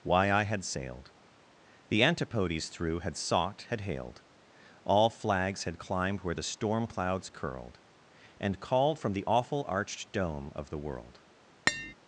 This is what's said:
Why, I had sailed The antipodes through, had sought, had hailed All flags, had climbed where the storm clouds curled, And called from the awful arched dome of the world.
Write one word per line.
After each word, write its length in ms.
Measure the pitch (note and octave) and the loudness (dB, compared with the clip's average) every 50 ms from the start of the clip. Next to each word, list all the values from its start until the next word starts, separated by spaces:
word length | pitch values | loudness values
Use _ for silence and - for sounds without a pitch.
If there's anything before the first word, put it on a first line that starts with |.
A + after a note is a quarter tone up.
| _ | _
Why, 280 | F2 E2+ F#2 G2 G2+ | 4 4 6 6 6
I 120 | G2 G#2 G#2+ | 4 2 2
had 200 | G2 A2 G2 F2+ | 2 -2 -4 -4
sailed 480 | - - D2 C2 B1+ B1 B1 C2 - - - - - - - - - - - - - - - - - | -6 -6 -6 -6 -8 -10 -12 -16 -18 -20 -20 -20 -20 -20 -20 -20 -20 -20 -20 -20 -20 -20 -20 -4 0
The 140 | G#2 G#2+ A#2 | 4 4 6
antipodes 680 | D#3 E3+ - C#3 - - A2+ F#2 E2+ E2 D#2+ - - | 4 4 2 -2 -2 0 0 0 2 0 -2 -4 -6
through, 300 | - - E2+ E2 E2 F2 | -6 -2 -2 0 0 0
had 160 | G2 F#2 D#2 | -2 -4 -6
sought, 520 | - - - - F#2 E2+ F#2+ G#2 - - - | -6 -2 2 2 2 2 0 -4 -10 -6 -6
had 120 | B2 A2 | -6 -4
hailed 420 | G2 G2+ D2+ C2 B1 A#1+ - - - - - - - - - - - - - - - | -4 -6 -6 -6 -8 -10 -14 -18 -20 -20 -20 -20 -20 -20 -20 -20 -20 -20 -20 -8 2
All 260 | - G2 G#2 A2 A#2 | 4 6 8 6 6
flags, 560 | - - - G#2+ G2 F#2 F#2 G2 G2 - - | 4 0 0 2 2 2 2 0 -2 -2 -4
had 140 | F2+ E2+ | -6 -6
climbed 440 | - - - G2 F#2 F#2 F#2+ G2+ F#2+ | -6 -6 -2 0 0 0 0 -2 -2
where 120 | - F2 E2 | -2 -2 -2
the 80 | - | -2
storm 460 | D2+ - - - A#2 G#2 G#2+ A2+ A#2 | -4 -6 -6 -2 -2 0 0 0 -2
clouds 420 | A2 - F#2+ F#2 F2+ F#2+ F#2+ - - | -2 -4 -2 0 0 0 -2 -4 -10
curled, 500 | - - - D2+ C2 B1+ A#1+ A#1+ - - - - - - - - - - - - - - | -12 -8 -6 -6 -6 -8 -10 -12 -16 -20 -20 -20 -20 -20 -20 -20 -20 -20 -20 -20 -10 -4
And 200 | - G2+ F#2 - | -2 -2 -2 -2
called 380 | - - C3 B2+ C3+ D3+ D#3+ | -2 0 2 4 4 2 0
from 140 | - - A#2 | 0 -2 -2
the 140 | F#2+ G2+ - | -2 0 0
awful 400 | - G#2+ A#2+ B2 - D3+ C#3+ C#3 | 2 2 2 2 0 -4 -4 -2
arched 440 | - F#2 G2 G#2 - - - - - | 0 -2 -2 -2 -2 -8 -12 -12 -6
dome 400 | - G#2+ F#2 E2 D#2 C#2+ C#2 D2 - | -2 -2 0 0 -2 -4 -8 -8 -8
of 140 | - D2 - | -10 -8 -6
the 80 | D#2+ | -8
world. 440 | D2+ C#2+ D2+ C2+ B1 A#1 A#1+ - - - - - - - - - - - - A#5 A#5 A#5+ B5 - - _ | -6 -4 -6 -6 -8 -10 -14 -20 -20 -20 -20 -20 -20 -20 -20 -20 -2 -2 0 0 0 -12 -14 -16 -18 _